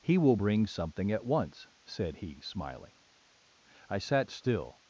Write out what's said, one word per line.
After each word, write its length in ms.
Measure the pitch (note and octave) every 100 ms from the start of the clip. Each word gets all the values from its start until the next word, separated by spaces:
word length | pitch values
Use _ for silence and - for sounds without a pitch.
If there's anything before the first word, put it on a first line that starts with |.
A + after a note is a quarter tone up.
"He 160 | - F3+
will 200 | D3
bring 340 | A2 G2+ G#2 G#2+
something 440 | - E2 F2 G2+
at 160 | A2 A#2
once," 420 | D3+ D2 - - _ -
said 320 | - F2 C#2+
he, 220 | F2 C#2
smiling. 500 | - - D2 B1 - _ _ _ _ _ _ _ _ - -
I 100 | G2
sat 320 | - C#3 C3
still. 520 | - C3 G#2+ A#1+ -